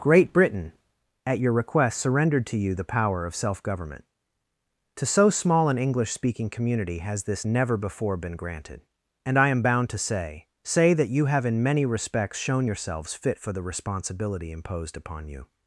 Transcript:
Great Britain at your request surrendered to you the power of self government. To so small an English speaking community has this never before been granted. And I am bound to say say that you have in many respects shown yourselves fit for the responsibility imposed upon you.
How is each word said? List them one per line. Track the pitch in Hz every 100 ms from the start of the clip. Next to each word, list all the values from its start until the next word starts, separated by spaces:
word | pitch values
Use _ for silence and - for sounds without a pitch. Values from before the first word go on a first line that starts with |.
Great | 139 170 165
Britain | 175 185 101 80 _ _ _ _ _ 131
at | 127
your | 123
request | 117 113 160 123 -
surrendered | 135 135 156 143 113
to | 113
you | 98
the | 92 92
power | 117 107 92
of | 85
self | - 107 98
government. | - 95 80 67 _ _ _ _ _ _ _ _ _
To | -
so | 135 - 208
small | - 175 165 156
an | 127
English | 135 123 110
speaking | - 127 113 110
community | 117 120 120 90 85
has | 101 104
this | 101 98
never | 107 120 127 110
before | 101 - 107 92
been | 85 85
granted. | 87 80 - 65 _ _ _ _ 131
And | 131
I | 139
am | 123
bound | 117 123 123
to | 104
say | - 104 82 80 _ _
say | - 175 165
that | 165 117
you | 135 143
have | 143 123
in | 113
many | 123 147 135
respects | 113 - 117 98 -
shown | - 131
yourselves | 127 98 - 80 80 -
fit | 139 -
for | -
the | 95
responsibility | 90 - - 95 - 95 104 95 82
imposed | 82 - 87 82 -
upon | - 78 76
you. | 69 - _